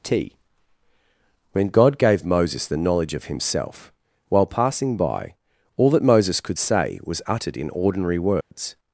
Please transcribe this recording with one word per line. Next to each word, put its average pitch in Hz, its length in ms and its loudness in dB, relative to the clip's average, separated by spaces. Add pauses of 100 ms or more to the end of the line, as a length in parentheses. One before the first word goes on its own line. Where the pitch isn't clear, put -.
t 85 340 -4 (1120)
When 98 180 0
God 131 280 4
gave 101 280 2
Moses 87 420 -2
the 73 100 -4
knowledge 85 360 -2
of 71 120 -8
Himself, - 680 -8 (380)
while 98 160 4
passing 127 520 -2
by, 67 380 -4 (420)
all 131 140 4
that 156 120 2
Moses 110 380 4
could - 180 -6
say 82 460 -2
was - 240 -8
uttered 90 300 -6
in 76 120 -6
ordinary 90 500 0
words. - 560 -4 (180)